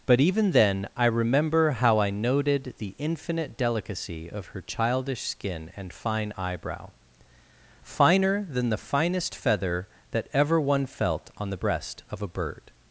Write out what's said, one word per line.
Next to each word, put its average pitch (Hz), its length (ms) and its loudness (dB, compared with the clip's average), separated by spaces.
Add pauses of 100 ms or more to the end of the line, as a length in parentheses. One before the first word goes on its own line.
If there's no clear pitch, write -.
But 123 140 6
even 185 320 4
then 101 360 4 (100)
I 123 80 2
remember 143 640 2
how 113 280 4
I 101 100 2
noted 135 680 0
the 98 200 -6
infinite 156 600 -4
delicacy 101 720 -4
of 101 180 -8
her 95 140 -8
childish 127 640 -2
skin 85 540 -6
and 95 160 -8
fine 110 440 -2
eyebrow, 87 540 -6 (920)
finer 190 640 4
than 123 200 0
the 110 80 2
finest 170 580 -2
feather 92 540 0 (220)
that - 220 -2
ever 147 280 2
one 139 260 0
felt - 500 -2
on 101 140 -4
the 95 60 -4
breast 87 540 -2
of 95 100 -8
a 101 80 -4
bird. - 420 -6 (200)